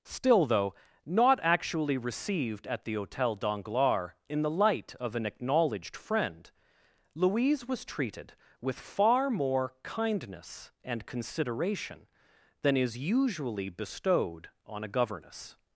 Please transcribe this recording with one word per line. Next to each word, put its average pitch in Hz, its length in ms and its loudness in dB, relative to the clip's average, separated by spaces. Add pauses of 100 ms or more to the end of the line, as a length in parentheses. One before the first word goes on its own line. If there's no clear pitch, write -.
Still, 226 400 4
though 104 280 2 (320)
not 233 360 4
actually 160 560 2
received 120 680 -4
at 120 180 -4
the 113 80 -4
Hôtel 107 460 -2
Danglars 107 720 0 (180)
in 151 120 0
the 151 80 0
light 170 500 0
of 117 160 -4
an 113 100 -2
acknowledged 127 720 -2
friend, 107 540 -4 (680)
Louise 233 520 2
was 254 160 -4
treated - 500 -6 (280)
with 127 180 -2
far 247 500 2
more 131 440 0 (100)
kindness 143 880 -4 (120)
and 117 220 -4
consideration 123 1000 -4 (540)
than 139 160 4
is 120 200 2
usually 147 720 0
bestowed 98 800 -2 (160)
on 107 180 -6
a 107 40 -6
governess. 107 680 -4 (200)